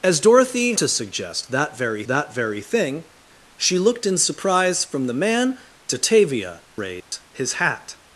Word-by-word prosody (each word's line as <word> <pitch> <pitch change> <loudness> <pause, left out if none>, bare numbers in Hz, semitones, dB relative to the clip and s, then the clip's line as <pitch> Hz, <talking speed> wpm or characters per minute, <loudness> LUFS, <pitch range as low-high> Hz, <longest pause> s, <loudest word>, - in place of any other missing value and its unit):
As 185 -4 +4
Dorothy 245 - +5
to 145 - +1
suggest 110 -6 -3
that - - -2
very 105 -1 -4
that 145 +3 -2
very 110 -4 -4
thing, 165 - -3 0.5
she 180 0 +2
looked 230 +4 +1
in 190 -2 0
surprise 180 +2 +2
from 145 -7 -5
the 120 - -4
man 235 - 0 0.3
to - - -1
Tavia 120 - +2
raise 95 -4 -9
his - - -4
hat. - - -2
180 Hz, 155 wpm, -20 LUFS, -, 0.5 s, Dorothy